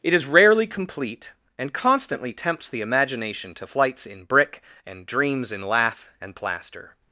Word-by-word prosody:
It 175 - +3
is 175 - +2
rarely 210 +9 +7
complete, 145 - -9 0.3
and 130 +2 -7
constantly 255 - 0
tempts 170 +5 -5
the 120 -4 -7
imagination 110 -5 -2
to - - -14
flights 130 -1 -1
in 95 -2 -17
brick - - +2 0.2
and 95 -1 -17
dreams 135 0 -1
in 95 - -8
lath 115 +3 0
and - - -15
plaster. - - -9
130 Hz, 160 wpm, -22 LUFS, 110-170 Hz, 0.3 s, rarely